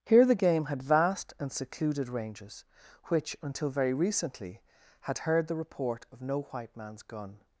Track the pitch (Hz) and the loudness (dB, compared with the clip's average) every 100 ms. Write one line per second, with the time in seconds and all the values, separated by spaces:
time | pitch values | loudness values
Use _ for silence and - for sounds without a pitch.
0 | - 226 254 226 185 165 143 135 131 151 | 8 8 8 6 4 2 0 -6 4 4
1 | 175 190 - - 139 - 131 - 151 143 | 4 0 -10 -8 -8 -6 -10 -2 -2 0
2 | 123 123 110 104 101 - _ _ - - | -2 -4 -6 -10 -14 -18 _ _ -20 -20
3 | - 165 - - 147 135 147 139 131 131 | -2 -2 -2 -10 -8 -4 -4 0 0 2
4 | 190 208 156 - 92 - _ _ - _ | 0 0 -4 -8 -12 -12 _ _ -20 _
5 | - 123 - 165 160 160 160 - 127 117 | -8 -4 0 0 0 -4 -6 -4 -4 -4
6 | - 120 127 139 143 127 117 113 107 107 | -10 -10 -4 -4 -4 -10 -10 -12 -14 -14
7 | - 107 98 101 _ _ | -12 -10 -10 -14 _ _